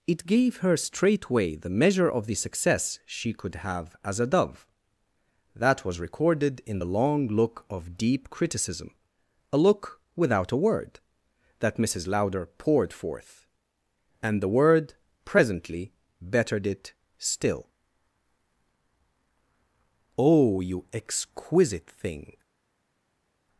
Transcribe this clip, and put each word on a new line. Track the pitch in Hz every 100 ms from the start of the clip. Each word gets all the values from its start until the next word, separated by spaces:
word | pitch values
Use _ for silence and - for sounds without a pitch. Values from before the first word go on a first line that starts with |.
| -
It | 170
gave | 170 226 254 -
her | 185 156
straightway | - - 190 208 - 123 90
the | 78 90
measure | 95 175 190 160
of | 123
the | 107
success | 101 - - 175 104 - -
she | - - 117
could | 104 98
have | 85 98 90 85 -
as | 101 101
a |
dove: | 120 175 82 65 _ _ _ _ _ _ _ _ _
that | 107 123 135
was | 95 87
recorded | 87 - 160 156 143 127
in | - 101
the | 87
long | 98 139 147 127
look | 104 113 - _
of | 95 85 87
deep | 113 139 -
criticism, | - 170 110 - 85 - _ _ _ _ _ _
a | 139
look | 180 214 - - _
without | - 160 104 92
a | 127
word, | 214 160 - - _ _ _ _ _ _
that | 113 -
Missus | 110 95 85
Lowder | 101 101 92 85
poured | _ - 147 90
forth. | - 87 60 - - _ _ _ _ _ _ _ _
And | 110 104
the | 95
word, | 117 151 160 156 _ _ _
presently, | - 196 127 90 - 85 95 _ _ _
bettered | 87 117 113 107 101
it | 95 - _ _ _
still. | - - 127 78 - _ _ _ _ _ _ _ _ _ _ _ _ _ _ _ _ _ _ _ _ _ _ _ _ -
"Oh | 139 160 123 95
you | 90 90 -
exquisite | 113 - - - - - 170 156 87 -
thing!" | _ 95 76 76 _ _ _ _ _ _ _ _ _ _ _ _